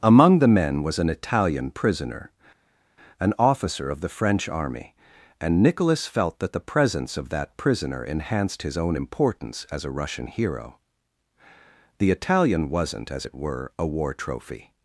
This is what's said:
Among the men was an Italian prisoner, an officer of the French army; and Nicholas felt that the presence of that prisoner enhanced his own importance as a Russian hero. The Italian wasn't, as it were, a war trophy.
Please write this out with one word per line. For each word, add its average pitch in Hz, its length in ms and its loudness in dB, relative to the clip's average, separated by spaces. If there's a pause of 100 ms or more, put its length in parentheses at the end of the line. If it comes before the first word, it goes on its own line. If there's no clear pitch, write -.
Among 147 360 10
the 139 80 6
men 78 340 4
was 76 160 -4
an 82 120 0
Italian 80 600 -2
prisoner, 67 640 -4 (880)
an 95 160 2
officer 110 540 2
of 71 100 -6
the 85 80 -6
French 101 400 0
army; 71 460 -6 (460)
and 85 200 2
Nicholas 165 460 2
felt 95 320 -2
that - 160 -6
the 87 80 -4
presence 104 560 -2
of 65 140 -8
that - 260 -6
prisoner 67 480 -2
enhanced 92 560 -4
his 73 160 -6
own 85 180 0
importance 71 760 -4
as 73 140 -8
a 69 60 -6
Russian 69 360 -8
hero. 62 520 -6 (1200)
The 95 120 2
Italian 98 580 0
wasn't, 73 400 -4
as 67 160 -10
it - 120 -14
were, 65 420 -8
a 85 80 -4
war 76 300 -4
trophy. - 580 -12 (120)